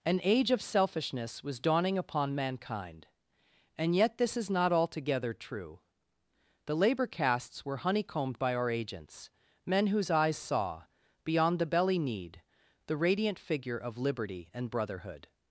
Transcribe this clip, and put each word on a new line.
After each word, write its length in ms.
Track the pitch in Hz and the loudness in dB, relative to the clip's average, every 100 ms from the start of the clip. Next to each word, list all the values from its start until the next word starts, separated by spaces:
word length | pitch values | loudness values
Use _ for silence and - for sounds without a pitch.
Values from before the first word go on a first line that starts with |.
An 160 | 160 180 | 0 0
age 260 | 185 240 220 | 4 4 4
of 140 | 247 | 0
selfishness 800 | - 202 190 160 - 127 117 - | 2 2 2 0 -4 -4 -6 -6
was 160 | 143 123 | -8 -2
dawning 360 | 160 160 185 | 2 2 2
upon 380 | 190 - 151 139 | 0 -2 -2 0
mankind. 720 | 139 135 127 - 110 90 82 - _ _ _ _ _ _ - | 0 -2 -4 -6 -6 -6 -12 -20 _ _ _ _ _ _ -4
And 180 | 165 | 0
yet 220 | 175 233 - | 4 2 2
this 180 | 233 | -2
is 140 | 240 196 | 0 -2
not 240 | 190 180 | 0 4
altogether 580 | 170 165 - 139 131 117 | 4 2 -2 0 0 -2
true. 480 | 110 - 113 82 80 _ _ _ _ _ _ _ _ | -6 -8 -8 -8 -14 _ _ _ _ _ _ _ _
The 100 | - | -4
labor 300 | 156 202 262 | 2 2 2
castes 580 | 247 - 139 123 - - | -2 2 2 2 -2 -12
were 140 | 139 135 | -8 -2
honeycombed 640 | 180 208 208 160 135 120 | 0 0 -2 -2 -2 0
by 160 | 131 | 0
our 160 | 123 123 | 2 0
agents, 580 | 117 110 90 76 - - _ _ _ | 0 -4 -8 -14 -18 -20 _ _ _
men 240 | - 190 208 | -2 2 2
whose 220 | 208 185 | 2 2
eyes 280 | 160 156 156 | 4 2 0
saw, 480 | - 127 95 82 - _ _ _ | -2 0 0 -6 -14 _ _ _
beyond 360 | - 160 165 175 | -2 2 2 2
the 80 | 165 | 2
belly 320 | 170 190 185 | 2 2 2
need, 420 | 139 107 85 - _ _ _ _ - | 0 -4 -8 -14 _ _ _ _ -6
the 100 | 151 | 0
radiant 400 | 170 196 214 185 | 2 4 0 -2
figure 400 | - 147 123 120 | -4 -4 -2 -4
of 220 | 120 113 | -6 -2
liberty 500 | 135 120 104 92 85 | -2 -2 -4 -6 -8
and 160 | 120 123 | -8 -4
brotherhood. 560 | 120 107 92 92 76 - _ _ | -2 -2 -4 -8 -12 -16 _ _